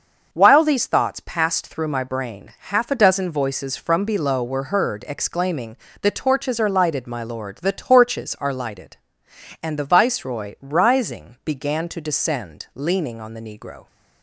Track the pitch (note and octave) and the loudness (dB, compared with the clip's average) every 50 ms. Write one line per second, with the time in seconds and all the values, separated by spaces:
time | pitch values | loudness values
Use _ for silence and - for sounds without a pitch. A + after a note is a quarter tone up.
0 | _ _ _ _ _ _ _ D#3+ F#3+ G#3+ C4 D4+ D#4+ D4+ C#4+ A#3+ - - - C#3 | _ _ _ _ _ _ _ 6 8 10 10 8 8 4 2 0 0 2 2 2
1 | A#2+ G#2 - - _ - - E3+ D#3+ E3 - - - - - - D#3+ D#3 D3 C3 | 2 2 -4 -8 _ -8 -2 0 0 0 0 -6 -8 -8 -6 -4 -4 -2 -2 -4
2 | B2+ B2+ C3 C3 C3 A#2+ G#2 G2 - - - _ - - G3+ G#3+ A#3+ - C4+ A3 | -2 -2 -4 -4 -4 -4 -8 -12 -16 -20 -20 _ -10 -4 -2 -2 -2 -2 2 6
3 | A3 F#3+ F#3 G3 F#3+ F3+ D3 D3+ C#3 C#3 C3+ - C#3 C3+ - - _ - E3 F3 | 6 6 6 4 -4 -2 0 0 0 0 -2 -4 -6 -8 -8 -8 _ 0 0 0
4 | G3+ F#3+ G#3+ F#3 D3+ C#3 C3+ C3 A#2+ B2 C3+ C3+ C3+ C3+ F#3+ G3+ E3+ B2+ G#2 G#2+ | 2 0 -2 0 0 0 0 0 -2 -2 -4 -4 -4 -2 -2 0 0 0 -2 -6
5 | - - C#3+ - - - - E3+ F3+ F#3 E3+ C#3 A#2 A2+ - _ - - - - | -8 -10 -8 -6 -8 -6 -2 -2 -2 -2 -2 -4 -6 -8 -12 _ -20 -20 -16 -2
6 | - G#3 G#3 - - C4 C4 C4 - C4 B3 - A3 G#3 F#3+ F#3 F3+ E3+ C#3+ C3 | -2 -2 -2 0 0 0 0 2 0 -4 -2 0 0 0 2 2 2 2 0 -4
7 | A#2+ B2 A#2+ A#2+ A#2 A2+ A#2 A2+ G#2+ G2 F#2+ - E3 F#3+ G3 - - - B3+ B3+ | -6 -6 -8 -6 -6 -6 -8 -8 -8 -10 -12 -4 -4 -4 -4 -4 2 6 6 6
8 | A#3+ A#3+ - - - - - _ C#3 C#3+ C3+ B2+ B2+ A2+ G#2 F2+ D#2+ - - _ | 6 6 2 -8 -8 -10 -10 _ -4 -4 -4 -4 -6 -8 -8 -12 -16 -20 -20 _
9 | _ _ _ _ _ _ - - - - - _ - D#3+ D#3 D3 C#3+ C#3+ F3+ F3+ | _ _ _ _ _ _ -20 -20 -20 -20 -16 _ -8 -6 -4 -4 0 4 4 4
10 | A3 B3+ - - - C3+ B2 A2 G#2 G#2 - _ C#3 C3+ C#3+ E3 F#3+ A#3 C4 C4+ | 6 4 -2 -4 -6 -6 -4 -4 -6 -8 -10 _ -12 -2 2 4 4 4 4 2
11 | A3+ D#3 B2 F2+ D2+ - A#2+ _ _ D#3 D3 B2+ - C#3+ D3+ D#3 E3+ E3+ - E3+ | 0 -2 -8 -12 -12 -18 -20 _ _ -6 -6 -4 -4 -4 -2 -2 -4 -6 -8 -8
12 | D3+ D#3+ C#3+ - - - D3+ B2 G#2 E2+ D2+ - - _ _ - C#3+ E3 F#3 F#3+ | -6 -6 -6 -4 -2 -2 -2 -4 -4 -10 -14 -18 -20 _ _ -6 -2 -2 0 0
13 | D#3+ B2 A2+ A2+ A2 A2 A2+ A2+ A2+ A2 G#2+ G#2+ - G2 C#2 C2+ - _ _ _ | -2 -4 -6 -8 -10 -10 -10 -10 -10 -10 -12 -12 -14 -14 -14 -14 -18 _ _ _
14 | _ _ _ _ | _ _ _ _